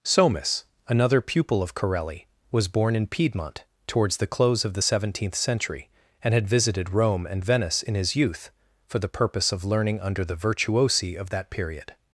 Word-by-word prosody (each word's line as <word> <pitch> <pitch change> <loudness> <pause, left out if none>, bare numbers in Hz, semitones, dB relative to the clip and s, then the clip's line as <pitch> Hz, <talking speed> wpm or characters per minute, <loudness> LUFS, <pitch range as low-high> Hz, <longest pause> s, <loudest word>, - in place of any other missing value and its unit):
Somis, - - +3 0.2
another 125 +2 +4
pupil 160 - 0
of 90 -2 -6
Corelli, 90 -4 -4 0.2
was 110 -4 +2
born 110 +4 +1
in 110 -1 0
Piedmont, 100 - -3 0.2
towards 105 -6 +1
the 100 - -2
close 120 0 +2
of 105 - -3
the 100 - -4
seventeenth 100 -2 0
century, 120 -4 -2 0.3
and 115 - +2
had 115 -3 +3
visited 110 -5 +2
Rome 100 -3 +1
and 95 0 -6
Venice 115 -7 +2
in 110 - -5
his 95 -3 0
youth, 145 -4 -1 0.4
for - - -3
the - - -3
purpose - - +1
of 95 -2 -5
learning 110 +1 0
under 95 0 -3
the 90 0 -6
virtuosi 110 -1 +2
of 100 -1 -9
that 95 0 -5
period. 80 -6 -8
105 Hz, 180 wpm, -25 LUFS, 95-115 Hz, 0.4 s, another